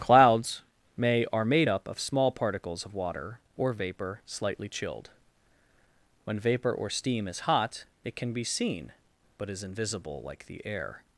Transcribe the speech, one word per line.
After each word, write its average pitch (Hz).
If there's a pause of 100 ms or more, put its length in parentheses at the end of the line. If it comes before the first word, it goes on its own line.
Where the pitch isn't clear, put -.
"Clouds, 120 (340)
May, 120
are 110
made 143
up 101
of -
small 135
particles 95
of 98
water 90 (160)
or 131
vapor 98
slightly -
chilled. 73 (1120)
When 107
vapor 117
or -
steam 113
is 90
hot, 123 (220)
it 120
can 123
be 117
seen, 107 (440)
but 101
is 95
invisible 92
like 69
the -
air. 85 (160)